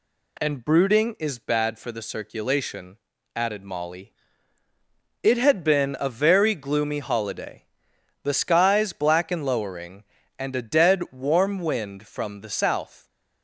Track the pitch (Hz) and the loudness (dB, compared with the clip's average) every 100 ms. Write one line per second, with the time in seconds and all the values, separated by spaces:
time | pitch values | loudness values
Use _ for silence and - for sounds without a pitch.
0 | _ _ _ - 151 139 131 160 190 214 | _ _ _ -6 -4 -2 2 4 6 4
1 | 220 - 156 123 - 113 113 113 123 113 | 2 -2 -6 -6 -2 0 0 -4 -10 -8
2 | - 110 104 110 110 143 - 98 90 101 | -8 -8 -6 -6 -2 -2 -2 -10 -14 -20
3 | _ _ _ 120 117 104 98 90 87 90 | _ _ _ -4 -4 -4 -8 -6 -6 -10
4 | 98 _ _ _ _ _ _ _ _ _ | -16 _ _ _ _ _ _ _ _ _
5 | _ _ 202 233 262 214 151 147 139 139 | _ _ 2 4 2 2 2 2 2 -2
6 | 139 117 151 190 214 180 139 147 147 147 | -6 0 4 4 4 0 -2 -2 0 -4
7 | 127 120 104 90 87 - _ _ _ _ | -2 -2 -2 -6 -10 -14 _ _ _ _
8 | _ _ 143 139 - 170 185 208 214 - | _ _ -4 -4 2 4 4 2 0 0
9 | 151 160 170 170 139 120 101 90 87 98 | 2 2 0 -4 0 0 -2 -8 -12 -14
10 | _ _ _ - 135 127 113 156 175 190 | _ _ _ -10 -6 -4 0 4 4 4
11 | 175 127 135 165 196 196 165 127 101 98 | -2 -4 0 2 2 -2 -2 -2 -4 -8
12 | 107 - 107 101 104 - 190 117 82 - | -12 -6 -6 -6 -10 -2 0 -2 -6 -16
13 | _ _ _ _ | _ _ _ _